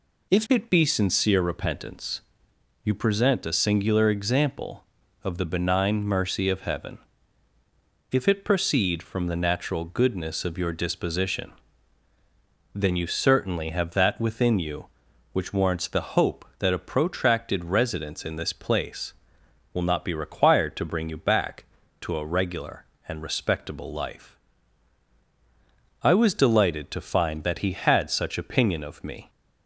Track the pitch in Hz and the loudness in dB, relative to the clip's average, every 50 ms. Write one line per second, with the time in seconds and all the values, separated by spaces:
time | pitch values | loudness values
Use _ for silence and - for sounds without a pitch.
0 | _ _ _ _ _ _ 190 214 214 - 262 208 - - - 170 156 147 - - | _ _ _ _ _ _ 2 2 4 2 0 0 2 2 4 4 4 2 2 2
1 | 104 95 - - - 110 98 95 87 87 85 - - 85 71 - - 55 - - | 2 2 2 0 2 4 4 4 2 0 -2 -2 -2 -4 -4 -4 -8 -12 -12 -12
2 | - - - - _ _ _ _ _ _ _ _ _ _ _ _ _ 107 101 - | -10 -10 -12 -12 _ _ _ _ _ _ _ _ _ _ _ _ _ -2 -2 2
3 | - 110 104 104 120 139 127 98 - 87 85 - - 107 104 104 98 107 107 107 | 0 0 2 4 4 2 2 2 -2 -4 -2 0 0 2 2 2 2 2 4 4
4 | 110 110 104 101 101 104 123 139 151 139 - - - 50 - - _ _ _ _ | 4 4 2 0 -2 0 0 0 0 0 -2 -6 -8 -8 -10 -14 _ _ _ _
5 | _ _ _ _ - 98 87 90 92 80 90 87 90 90 92 95 95 101 107 107 | _ _ _ _ -6 -6 -2 -2 -2 -2 0 0 2 2 2 2 2 2 0 0
6 | 101 101 101 95 92 - - - 98 95 95 - - 87 76 73 - - 98 - | 0 0 0 0 0 -2 -2 -2 0 0 0 -2 -2 -4 -4 -4 -6 -12 -14 -16
7 | _ _ _ _ _ _ _ _ _ _ _ _ _ _ _ _ _ _ _ _ | _ _ _ _ _ _ _ _ _ _ _ _ _ _ _ _ _ _ _ _
8 | _ _ - 131 - 202 196 196 - - 202 180 - - 156 127 98 90 85 80 | _ _ -2 2 2 2 0 0 2 0 0 2 2 0 0 2 2 2 -2 -4
9 | - - - 95 90 87 85 85 87 87 87 87 - - 95 82 85 85 - - | -6 -6 -4 -2 0 0 0 0 2 0 0 0 -2 -4 -4 -4 -4 -4 0 0
10 | 123 131 - 90 80 80 80 - - 87 82 90 87 85 82 82 87 82 - _ | 0 0 0 -2 -6 -6 -6 -4 -6 -6 -4 -2 -2 -2 -2 -4 -4 -6 -4 _
11 | - 85 82 90 95 92 - - - - - - _ _ _ _ _ _ _ _ | -6 -4 -2 -2 -2 -2 -4 -8 -8 -14 -18 -20 _ _ _ _ _ _ _ _
12 | _ _ _ _ _ _ _ _ _ _ _ _ _ _ _ 101 98 95 90 90 | _ _ _ _ _ _ _ _ _ _ _ _ _ _ _ 0 2 2 2 2
13 | 87 82 - - - 139 135 131 - 95 90 82 80 80 80 87 87 85 - 98 | 0 -2 -4 0 4 4 4 4 2 -2 -4 -4 -4 -4 -2 -2 -2 0 2 2
14 | 92 101 - - 113 113 - - 120 120 113 95 82 76 73 73 - _ _ _ | 2 2 2 0 -4 -4 0 2 2 2 2 2 0 -4 -6 -10 -12 _ _ _
15 | _ _ _ _ _ _ _ 95 90 - - 98 95 92 90 87 - - - 90 | _ _ _ _ _ _ _ -2 -2 0 0 2 2 2 2 0 -4 -2 -2 -4
16 | - - - 180 165 101 - - - - _ _ - 92 92 82 - - - 131 | -4 0 2 2 2 2 0 -6 -18 -20 _ _ 0 0 0 0 -4 -2 0 0
17 | 156 185 - - - 123 117 113 - - 104 90 87 85 92 107 127 117 - 80 | 0 0 -2 0 2 2 2 2 0 -4 -4 -2 -2 0 2 2 2 0 -2 -6
18 | 78 76 80 - - 82 80 78 82 - - _ - - 117 98 76 - - - | -6 -8 -10 -8 -8 -6 -6 -4 -4 -6 -6 _ -4 -2 -2 -2 -2 -4 -10 -12
19 | - - - _ _ _ _ _ _ _ _ _ _ _ _ 90 87 87 90 82 | -12 -14 -14 _ _ _ _ _ _ _ _ _ _ _ _ -2 0 0 0 0
20 | - 87 82 78 76 - - - - 160 156 110 80 76 - - 87 78 82 80 | -2 -4 -4 -4 -6 -8 -2 2 4 4 4 4 2 -2 -4 -6 -6 -4 -4 -4
21 | 80 80 80 78 - 101 107 101 71 50 - - - _ _ _ _ _ _ _ | -4 -6 -8 -4 0 0 0 0 -2 -6 -12 -16 -20 _ _ _ _ _ _ _
22 | - - 85 78 76 78 82 92 95 87 87 80 71 - - - - _ _ _ | -8 -6 -4 -4 -4 -2 -2 -2 -2 -2 -4 -8 -8 -10 -12 -16 -20 _ _ _
23 | _ - 82 78 78 76 - - - - 98 - - - 78 73 71 73 76 76 | _ -10 -8 -8 -8 -8 -8 -4 -2 -2 -2 -2 -4 -10 -10 -10 -10 -8 -6 -6
24 | 71 64 53 - - - _ _ _ _ _ _ _ _ _ _ _ _ _ _ | -6 -6 -8 -14 -20 -20 _ _ _ _ _ _ _ _ _ _ _ _ _ _
25 | _ _ _ _ _ _ _ _ _ _ _ _ _ _ _ _ _ _ _ _ | _ _ _ _ _ _ _ _ _ _ _ _ _ _ _ _ _ _ _ _
26 | - 123 170 214 233 208 - - 139 120 110 110 101 90 78 78 73 - - - | 2 4 4 6 4 2 4 4 4 6 6 6 4 4 2 -4 -8 -6 -8 -10
27 | - - - 95 85 78 78 80 80 87 85 - - 98 87 - - 151 135 101 | -8 0 2 2 2 2 -2 -2 -2 -2 -2 0 -2 -2 -2 0 2 2 4 4
28 | 78 - - - 87 80 - - - - - - 123 107 87 78 73 73 76 - | 2 -2 -4 -4 -4 -4 -4 -6 -8 -2 0 2 2 2 0 -2 -6 -8 -10 -10
29 | - 73 65 - - _ _ _ _ _ _ _ _ | -10 -10 -10 -10 -14 _ _ _ _ _ _ _ _